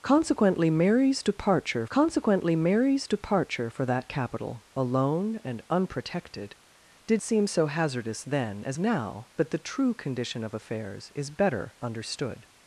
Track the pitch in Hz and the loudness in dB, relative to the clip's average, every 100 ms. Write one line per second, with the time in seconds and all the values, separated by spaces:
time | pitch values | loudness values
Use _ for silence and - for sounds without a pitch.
0 | - 294 320 285 202 180 165 160 180 233 | 6 4 4 4 4 4 4 4 4 6
1 | 269 269 - 202 - 175 - 123 113 269 | 4 2 -2 -2 2 2 2 -4 0 2
2 | 320 311 - 190 175 165 165 208 269 269 | 2 2 2 2 2 2 4 4 4 2
3 | - 208 - 196 - - 117 - 127 127 | 0 -4 2 0 0 -4 -6 -2 0 0
4 | - 143 120 113 113 120 _ - 127 131 | -2 -4 -4 -6 -8 -10 _ -4 0 2
5 | 135 160 208 220 131 117 - 175 185 - | 2 0 -2 -6 -8 -10 -2 0 0 -4
6 | - 180 - - 101 - _ _ _ _ | -6 -10 -10 -12 -12 -14 _ _ _ _
7 | - 220 - 220 208 - 151 156 160 127 | 0 0 2 2 2 2 0 2 0 -2
8 | 113 110 - 143 113 101 123 135 214 196 | -6 -8 -4 -2 -2 -4 -6 -2 0 0
9 | 101 107 117 - 156 165 - - 262 226 | -2 -8 -10 -2 -2 -2 -6 0 0 0
10 | 143 123 120 120 110 110 - 110 104 101 | -4 -4 -4 -4 -6 -8 -6 -8 -6 -12
11 | - - 143 151 202 113 - - 120 113 | -10 -8 -8 0 0 0 -6 -8 -8 -6
12 | - - 127 107 - _ | -8 -6 -6 -8 -16 _